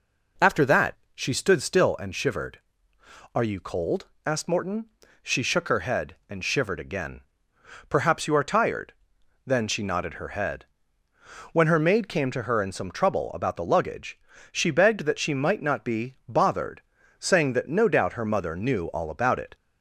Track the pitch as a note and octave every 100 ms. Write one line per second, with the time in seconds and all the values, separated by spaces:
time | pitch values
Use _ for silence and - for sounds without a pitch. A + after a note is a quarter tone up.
0 | _ _ _ _ F#3 - C3 F3+ F#2 -
1 | _ - - B2+ - F3 - F#3 C3+ -
2 | G2 F#2 C#3 F2 C2 - _ _ _ _
3 | - - - C3 A#2 G2 - F#2 E2+ F#3+
4 | - _ D3 D3+ - F3 F3+ G#3+ A3 _
5 | _ _ - - A#2+ - - A#2 G#2 G#2
6 | D2+ - _ G2 - C#3+ A2 D#2+ C#2 F#2+
7 | D2 B1+ _ _ _ _ - - - C#3+
8 | D3 D#3 - D3 C3+ G#3+ G#3 B1+ - _
9 | _ _ _ _ - B2+ G#2+ - G2 F2+
10 | E2+ - D#2+ G2+ F#2+ C#2 - _ _ _
11 | _ _ - - - E3 D#3+ E3 D#3+ G#3+
12 | G#3 E3+ C3 B2+ A2 A2+ G2 - F#2+ -
13 | F#3+ F2+ B1 F2 G2 - F2 F3 - -
14 | - - _ - - - F3 D3 G3+ G#3
15 | D3+ - - C#3 D3 G#3+ D3+ C3+ B2 A2
16 | B2 _ - A#2+ F#3 F#2+ A#1+ - _ _
17 | _ _ - F#3 C#3+ A#2+ - F3 A3+ C#3+
18 | F#2 - A2 G#2 E2+ E2+ A#2+ A2+ E2 D#2+
19 | D#2+ D#2 B2 F2+ - - _ _